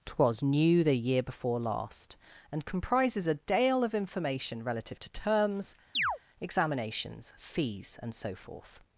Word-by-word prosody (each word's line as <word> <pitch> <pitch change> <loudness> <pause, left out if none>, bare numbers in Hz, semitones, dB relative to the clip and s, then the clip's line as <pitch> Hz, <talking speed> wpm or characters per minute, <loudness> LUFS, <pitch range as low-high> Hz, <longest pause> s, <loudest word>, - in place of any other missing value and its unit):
'Twas 115 -2 +2
new 155 +5 +5
the 150 -4 +4
year 130 +1 +2
before 125 -1 -3
last, 115 -3 -3 0.3
and 150 0 -5
comprises 225 0 +1
a 160 - +3
dale 245 - +3
of 230 -2 -1
information 145 - -3
relative 115 -2 -5
to - - -1
terms, 210 -2 +1 0.6
examinations, 120 -8 0
fees, 100 -4 -2
and 115 -1 -8
so 110 -4 -2
forth." - - -17
145 Hz, 135 wpm, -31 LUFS, 120-200 Hz, 0.6 s, new